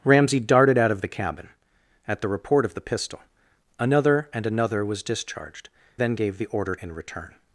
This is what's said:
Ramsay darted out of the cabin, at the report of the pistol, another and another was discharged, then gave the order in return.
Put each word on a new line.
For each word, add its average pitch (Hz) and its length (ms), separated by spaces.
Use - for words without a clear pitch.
Ramsay 139 360
darted 131 380
out 113 140
of 101 100
the 101 60
cabin, 82 420
at 104 140
the 110 60
report 117 380
of 104 80
the - 80
pistol, - 400
another 143 540
and 110 120
another 110 400
was 104 180
discharged, - 680
then 120 200
gave 104 220
the 104 100
order 95 340
in 87 100
return. 80 440